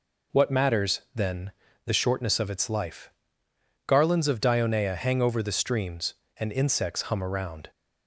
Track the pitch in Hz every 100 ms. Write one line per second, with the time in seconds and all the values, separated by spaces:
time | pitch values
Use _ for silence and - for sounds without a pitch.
0 | _ _ _ 139 139 131 139 110 101 -
1 | _ 113 95 90 95 _ _ _ - 107
2 | 127 127 113 - 101 98 - 107 87 -
3 | - _ _ _ _ _ _ _ - 139
4 | 160 175 147 117 127 120 113 110 101 90
5 | 127 127 123 113 104 - - 120 92 85
6 | - - _ _ 107 120 139 - 90 -
7 | - 104 92 95 92 80 - _ _ _